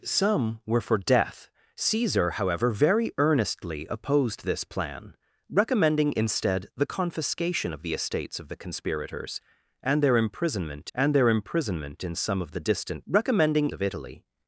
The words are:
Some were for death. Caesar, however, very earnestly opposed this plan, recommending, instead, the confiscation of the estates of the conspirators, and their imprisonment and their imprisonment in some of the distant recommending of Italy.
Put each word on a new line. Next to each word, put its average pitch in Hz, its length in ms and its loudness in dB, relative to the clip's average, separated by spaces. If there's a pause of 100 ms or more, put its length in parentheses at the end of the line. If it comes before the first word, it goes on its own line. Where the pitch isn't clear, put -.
Some 147 600 0
were 113 160 2
for - 160 2
death. - 520 2 (260)
Caesar, 110 560 0
however, 98 400 0
very 175 460 2
earnestly 101 720 0
opposed 143 580 0
this 90 180 0
plan, 76 520 -6 (340)
recommending, 156 680 2
instead, 107 580 0
the 143 100 0
confiscation 170 880 -4
of 76 80 -10
the 82 120 -4
estates - 460 -4
of 76 80 -12
the 80 80 -8
conspirators, 78 840 -6 (420)
and 143 200 2
their 131 160 6
imprisonment 107 760 -2
and 143 200 0
their 127 160 6
imprisonment 104 760 -2
in 85 120 -4
some 95 260 -2
of 78 100 -6
the 90 80 -4
distant 82 460 -2
recommending 156 640 2
of 80 100 -8
Italy. 71 440 -4 (220)